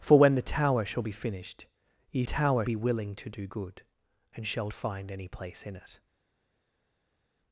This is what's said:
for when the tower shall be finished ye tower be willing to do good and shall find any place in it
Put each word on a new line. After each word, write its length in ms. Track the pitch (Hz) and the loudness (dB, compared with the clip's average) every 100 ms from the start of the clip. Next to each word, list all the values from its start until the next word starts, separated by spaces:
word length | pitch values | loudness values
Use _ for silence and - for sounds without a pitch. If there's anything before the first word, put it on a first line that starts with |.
for 160 | - 147 | 8 8
when 160 | 143 | 10
the 60 | 135 | 6
tower 420 | - - 147 127 | 0 0 2 2
shall 200 | 104 - | 0 -4
be 80 | 110 | -4
finished 560 | 101 120 95 92 - - _ _ _ _ | -6 -6 -6 -10 -16 -20 _ _ _ _
ye 120 | 131 | -4
tower 420 | 123 - 147 127 | 0 0 2 2
be 140 | 110 110 | 0 0
willing 380 | 117 113 104 101 | 0 0 -4 -8
to 120 | - | -10
do 180 | 104 | -10
good 400 | 98 107 92 - _ _ _ _ _ | -8 -6 -8 -10 _ _ _ _ _
and 120 | - 107 | -8 -6
shall 220 | - 104 | -4 -6
find 380 | - 113 98 95 | -6 -6 -6 -8
any 180 | 98 92 | -10 -10
place 360 | - 92 - | -10 -10 -10
in 120 | 104 92 | -10 -12
it 240 | - - _ _ _ _ _ _ _ _ _ _ _ _ _ _ _ | -16 -20 _ _ _ _ _ _ _ _ _ _ _ _ _ _ _